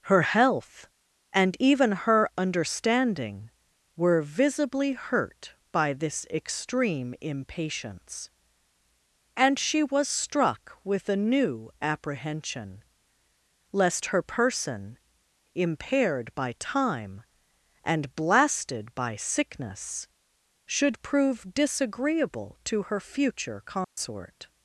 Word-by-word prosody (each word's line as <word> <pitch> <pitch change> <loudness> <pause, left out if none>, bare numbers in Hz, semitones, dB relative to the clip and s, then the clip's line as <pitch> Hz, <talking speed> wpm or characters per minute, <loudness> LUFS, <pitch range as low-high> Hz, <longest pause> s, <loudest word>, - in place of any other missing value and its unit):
Her 195 -3 +6
health, 240 +11 +3 0.4
and 190 -2 +4
even 270 -2 +6
her 215 +3 +4
understanding, 180 - 0 0.5
were 170 -1 +4
visibly 275 - +1
hurt 255 - -3 0.2
by 155 -4 +2
this 150 +2 -4
extreme 160 - -2
impatience; 140 - -7 1.1
and 265 +2 +5
she 310 -1 +3
was 280 0 +1
struck 280 +1 0
with 200 +1 -2
a 200 - +2
new 205 - +1
apprehension 145 -8 -5 0.9
lest 185 -3 +2
her 180 - +4
person, 140 - -1 0.6
impaired 170 - 0
by 130 -4 -3
time 115 - -2 0.6
and 150 -4 -1
blasted 155 - +3
by 120 -4 -3
sickness, 295 - -4 0.6
should 285 -5 +1
prove 265 -10 0
disagreeable 270 - -1
to 215 -3 -1
her 205 +1 -3
future 190 - -3
consort. 120 - -7
185 Hz, 95 wpm, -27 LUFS, -, 1.1 s, Her